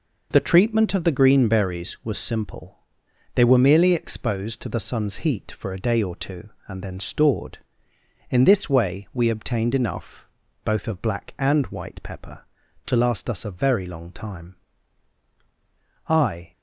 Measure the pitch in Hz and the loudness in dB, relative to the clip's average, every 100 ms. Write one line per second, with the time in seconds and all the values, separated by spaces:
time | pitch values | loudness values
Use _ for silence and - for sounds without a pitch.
0 | _ _ _ 143 - 170 220 220 220 190 | _ _ _ 0 6 4 4 2 0 2
1 | 165 135 131 139 117 110 95 87 87 - | 0 4 4 6 4 2 0 -4 -8 -8
2 | 117 101 - 110 104 - 90 _ _ _ | -6 -4 -2 -2 -4 -10 -14 _ _ _
3 | _ _ _ - 120 123 135 156 180 175 | _ _ _ 2 6 6 6 6 4 2
4 | - - 120 98 104 - 110 113 - 117 | -2 -4 -2 -4 -4 -6 -4 -2 -2 -2
5 | 104 - 160 104 - - 98 95 120 120 | -2 -2 -2 -4 -8 -10 -8 -4 0 0
6 | 95 85 - 90 101 - - 95 95 92 | 0 -6 -10 -10 -14 -18 -10 -8 -6 -4
7 | - - 151 92 - - _ _ _ _ | -4 2 2 2 -6 -16 _ _ _ _
8 | _ _ - 123 135 202 - 135 95 92 | _ _ -2 4 6 4 4 2 2 -4
9 | - 123 117 110 - 117 117 131 110 85 | -8 -2 0 0 -2 0 0 0 0 -4
10 | - - _ _ _ _ - 107 - 95 | -10 -20 _ _ _ _ -2 -2 -2 -4
11 | 113 101 - - 139 151 - 101 85 - | -4 -4 -8 -4 0 0 -2 -6 -10 -10
12 | - 92 - - _ _ _ - - 120 | -10 -10 -12 -14 _ _ _ -14 -2 0
13 | 123 117 - 110 104 90 139 113 92 82 | 2 0 -4 -4 -6 -2 0 0 -4 -8
14 | 87 - 110 90 85 - _ _ _ _ | -10 -10 -10 -10 -12 -18 _ _ _ _
15 | _ _ _ _ _ _ _ _ _ _ | _ _ _ _ _ _ _ _ _ _
16 | - 160 120 87 85 _ | 0 2 2 -2 -14 _